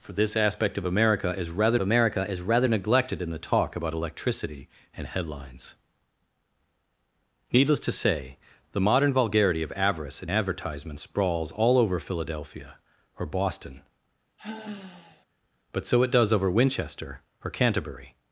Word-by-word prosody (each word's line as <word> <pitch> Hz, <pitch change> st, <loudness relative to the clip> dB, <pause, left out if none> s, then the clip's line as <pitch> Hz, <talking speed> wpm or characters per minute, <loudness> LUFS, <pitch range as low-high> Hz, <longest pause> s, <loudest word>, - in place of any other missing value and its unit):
For -, -, -14 dB
this 105 Hz, +1 st, +1 dB
aspect 105 Hz, -1 st, +1 dB
of -, -, -8 dB
America 100 Hz, +1 st, +2 dB
is 85 Hz, -3 st, -5 dB
rather 110 Hz, +6 st, +3 dB
America 105 Hz, 0 st, +2 dB
is 90 Hz, -3 st, -5 dB
rather 115 Hz, +7 st, +3 dB
neglected 115 Hz, +1 st, +1 dB
in 85 Hz, -, -4 dB
the 80 Hz, -, -6 dB
talk 80 Hz, -, -1 dB
about 80 Hz, -2 st, -4 dB
electricity 80 Hz, -3 st, -4 dB, 0.3 s
and -, -, -7 dB
headlines. 70 Hz, -8 st, -8 dB, 1.8 s
Needless 140 Hz, +4 st, +5 dB
to -, -, -1 dB
say, 70 Hz, -8 st, 0 dB, 0.3 s
the 100 Hz, -, -3 dB
modern 130 Hz, +8 st, +4 dB
vulgarity 105 Hz, -9 st, +3 dB
of 80 Hz, -, -5 dB
avarice 85 Hz, -5 st, -1 dB
and 90 Hz, -, -6 dB
advertisement 85 Hz, -7 st, -3 dB
sprawls 85 Hz, -5 st, -2 dB
all 115 Hz, +7 st, +3 dB
over 100 Hz, -8 st, +2 dB
Philadelphia 80 Hz, -4 st, -8 dB, 0.4 s
or -, -, -3 dB
Boston; 80 Hz, -5 st, -4 dB, 1.9 s
but -, -, -5 dB
so 120 Hz, -, +5 dB
it 125 Hz, -, +2 dB
does 120 Hz, -3 st, +4 dB
over 95 Hz, -3 st, +2 dB
Winchester 130 Hz, +7 st, -1 dB, 0.2 s
or -, -, -4 dB
Canterbury. -, -, -2 dB
95 Hz, 140 wpm, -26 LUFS, 80-110 Hz, 1.9 s, Needless